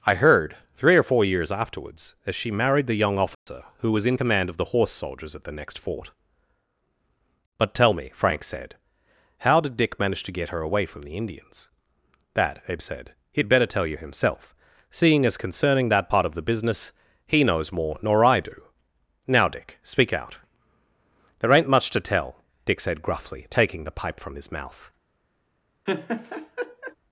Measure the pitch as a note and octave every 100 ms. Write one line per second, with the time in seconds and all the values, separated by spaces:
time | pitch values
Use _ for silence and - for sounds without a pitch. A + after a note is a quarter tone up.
0 | - F#2 C#3+ A2+ D2+ - _ _ C#3+ F3+
1 | - B2 G2 F#2 E2 G2 A2 - C#2+ D#2+
2 | - _ - - A#2+ G#2 B2+ C#3+ B2+ G#2
3 | G#2 G2 F#2+ - - B1+ - _ A2+ A2
4 | A2 B2+ B2 G2+ F2+ E2 F2 A#2+ A2 -
5 | C#2+ C2+ D2+ D#2+ - D2+ D2+ - - D2+
6 | - _ _ _ _ _ _ _ _ _
7 | _ _ _ _ _ _ G#2+ - A#2+ F2
8 | C2 - G2 D2+ - D#2 D2+ - _ _
9 | _ _ _ _ A#2+ D#3 D3 A#2 A2+ -
10 | G2+ F#2+ - F#2 E2+ E2+ D#2+ G2+ F#2 -
11 | D2 F2 A2 D2+ _ - - _ _ _
12 | _ _ _ - E2+ - - E2+ - C2
13 | B1 _ _ - G#2 B2+ A2+ G#2 E2 D2
14 | D#2 - - - - _ _ _ _ -
15 | E3 D3+ B2 - F#2+ - C#3+ C3+ B2 G2+
16 | F#2+ G2+ F2 D#2+ E2+ A2+ A2+ G#2+ - _
17 | _ _ _ D#3 B2 E2 D#2 F2 D#2+ D#2
18 | G#2+ G#2+ A#2+ A2+ - - _ _ _ _
19 | _ _ - B2+ F2+ - - - - -
20 | A#2+ D#2+ A#1 - _ _ _ _ _ _
21 | _ _ _ _ A2+ C#3+ D3 C3 - G#2+
22 | - F#2+ C2 - _ _ - F#2+ - D#2+
23 | - D#2+ - B1+ - - A2 E2 D#2 -
24 | F2 - - C#2+ - D#2 C2+ - - _
25 | _ _ _ _ _ _ _ _ - E3
26 | - A3+ - G4 - - A#4+ - C5 _
27 | _